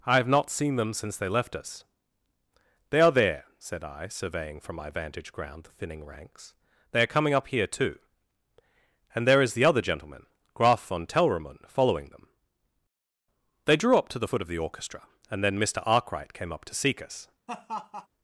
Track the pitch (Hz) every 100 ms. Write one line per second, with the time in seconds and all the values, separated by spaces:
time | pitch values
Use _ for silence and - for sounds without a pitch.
0 | - 127 123 143 - - 147 127 110 107
1 | 107 - 95 113 - - - - _ _
2 | _ _ _ _ _ _ _ _ _ 147
3 | 165 131 101 76 - _ - 85 78 71
4 | 92 - 92 82 78 76 - 82 76 85
5 | 78 82 - - 76 78 82 _ 87 78
6 | 73 71 - - - _ _ _ _ 120
7 | 117 151 151 139 - 123 95 - 120 67
8 | _ _ _ _ _ _ _ _ _ _
9 | _ 117 120 135 127 117 143 135 92 78
10 | 76 65 _ _ _ - 117 117 - 87
11 | 85 160 170 87 73 73 - - 131 82
12 | 69 - _ _ _ _ _ _ _ _
13 | _ _ _ _ _ _ - 156 233 240
14 | - 127 110 123 85 85 78 - - -
15 | - _ _ 101 101 98 107 - 98 117
16 | - 76 71 - 87 80 - - 143 131
17 | - - - _ - 240 _ 214 - 202
18 | - _